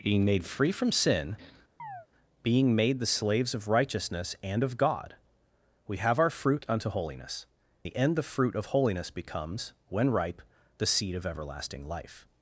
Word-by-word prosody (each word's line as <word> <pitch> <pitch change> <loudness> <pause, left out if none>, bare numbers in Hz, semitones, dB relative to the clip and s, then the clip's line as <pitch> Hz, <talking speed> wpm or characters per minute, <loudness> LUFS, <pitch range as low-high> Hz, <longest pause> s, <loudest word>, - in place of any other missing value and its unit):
Being 100 -1 +3
made 100 -3 +3
free 135 - +1
from 240 +4 0
sin, - - +3 1.0
being 125 +1 +4
made 115 +4 +3
the 115 - -2
slaves 110 +5 +2
of 105 -4 -6
righteousness 110 -7 0
and 100 +6 -1
of 125 -3 -3
God, - - +1 0.7
we 100 -2 -6
have 115 +3 +2
our 165 +1 +6
fruit 140 -1 0
unto 115 -1 0
holiness, 80 - -6 0.4
the - - -10
end 145 +6 +2
the - - +3
fruit 130 -5 0
of 105 -1 -3
holiness 115 -11 +1
becomes, 85 - -7 0.2
when - - +2
ripe, - - -1 0.4
the - - 0
seed 90 -3 +4
of 90 0 -7
everlasting 75 -4 -8
life. 85 0 -11
110 Hz, 165 wpm, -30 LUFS, 95-130 Hz, 1.0 s, our